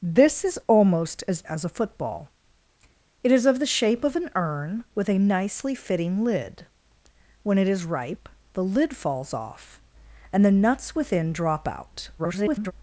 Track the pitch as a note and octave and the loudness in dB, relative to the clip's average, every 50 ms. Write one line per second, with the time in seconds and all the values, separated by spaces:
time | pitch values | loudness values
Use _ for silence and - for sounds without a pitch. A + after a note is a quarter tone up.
0 | - E3+ D#3+ A3 C#4 D4+ - - - F#4+ - - - - A3+ G#3+ G#3 G3 F3 E3 | -4 4 6 6 6 6 4 0 -4 -4 -4 -4 2 4 6 6 6 6 4 2
1 | E3 D#3 - - - - F3+ D#3+ - - D#3+ D#3 D3+ E3+ - - A3+ G#3 - - | -2 -4 -8 -10 -6 -6 -6 -6 -6 -8 -8 -6 -6 -8 -4 -4 -6 -6 -4 -8
2 | D3 A2+ G2 E2 D3 - _ _ _ _ _ _ _ _ _ _ _ _ _ _ | -8 -8 -8 -10 -14 -18 _ _ _ _ _ _ _ _ _ _ _ _ _ _
3 | _ _ _ _ - B3 C4 B3+ A3+ C#4 B3+ B3+ D4 C4 - - A#3+ G#3+ A#3 A#3 | _ _ _ _ 2 2 2 4 4 2 2 2 -2 -2 0 0 2 2 2 2
4 | D4 C#4+ - F4 F4 - - - F3 D#3 D3+ C#3+ D3 D#3 G3 A#3 - _ _ G#3+ | -2 -2 -2 -2 -6 -4 -4 -4 -4 -2 -4 -6 -6 -6 -8 -8 -10 _ _ -4
5 | G3 G#3+ G3 F#3+ G3 G3+ G3 F#3 F#3+ G3+ - - - C4+ C4+ - - - F#3+ E3+ | -2 0 2 2 2 2 2 0 -2 -4 -8 -8 -6 -6 -6 -6 -4 -4 -2 -2
6 | E3+ F3 F#3 G3+ A3+ A#3+ G#3+ D3+ A2+ F#2+ - - - _ _ _ _ _ _ _ | -2 -2 -2 -2 0 0 -2 -2 -4 -8 -14 -20 -20 _ _ _ _ _ _ _
7 | _ _ _ _ _ _ _ _ _ G#3 G3+ G3 F#3+ F#3+ G3 F#3 F3 D#3+ E3 C3+ | _ _ _ _ _ _ _ _ _ 0 2 2 2 2 0 -2 -2 -6 -6 -6
8 | A#2+ C3 G3 - _ - - _ _ _ _ F#3 F#3 F#3+ G3 B3+ D#4 D#4 C4+ - | -6 -8 -10 -12 _ -20 -20 _ _ _ _ -4 -4 0 0 0 0 0 -2 -6
9 | - D3+ C#3 C3 C3+ - - A#2 A2+ G#2+ - - - - - _ _ _ _ - | -4 -4 -4 -4 -6 -8 -8 -8 -8 -10 -14 -18 -20 -20 -20 _ _ _ _ -20
10 | - - - - - - - G3 G3+ G3+ G3 G3 G3+ A3+ C4 C4 - - - D#4+ | -20 -20 -20 -20 -14 -2 2 4 6 6 6 6 4 4 2 0 -6 -6 -4 -4
11 | D4+ - G3+ E3+ D#3+ D#3+ D#3+ E3 E3+ D#3+ D#3 D3+ - C3 - - - - - - | -2 0 -2 -2 -2 -2 -4 -2 -2 -2 -2 -2 -4 -8 -8 -8 -14 -16 -16 -16
12 | - - - - D#3+ E3+ F3+ F#3+ G#3 G#3 G#3 G3+ G#3+ C#4 - - | -16 -16 -8 -6 -6 -4 -2 -2 -2 0 0 -2 -4 -8 -10 -10